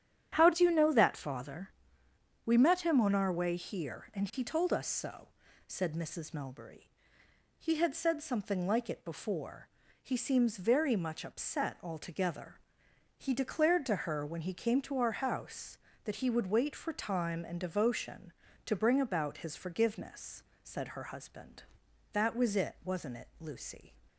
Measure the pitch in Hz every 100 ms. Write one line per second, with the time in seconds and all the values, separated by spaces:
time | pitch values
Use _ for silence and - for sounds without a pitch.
0 | _ _ _ - 339 339 349 330 302 254
1 | 170 - 151 131 143 143 190 _ _ _
2 | _ _ _ _ - 233 285 359 339 285
3 | 208 196 190 175 175 175 - 190 143 98
4 | - 196 190 - 240 320 359 147 - -
5 | 135 - - _ - - - - 175 156
6 | 165 - 156 151 135 127 113 - _ _
7 | _ _ _ _ _ _ - 311 330 -
8 | 330 302 - 226 - 190 180 233 - -
9 | - 156 - 175 107 - - _ _ _
10 | - 247 - 262 240 202 185 269 311 208
11 | 165 160 - - - - 170 - 175 160
12 | - 156 180 139 180 - _ _ _ _
13 | _ _ - 254 254 - 311 349 262 190
14 | - 151 147 165 160 180 233 254 - 269
15 | 240 - 262 143 - - - - _ _
16 | - 202 254 233 185 220 285 - - 311
17 | - 185 170 165 170 170 175 202 226 233
18 | - - 170 _ - - - 185 226 262
19 | 269 170 151 - 160 - 180 170 226 196
20 | - - - - _ _ - - 135 -
21 | 131 139 - - - - - - _ _
22 | _ 208 220 220 240 202 139 - 180 185
23 | 147 120 - - 160 135 - - - -
24 | -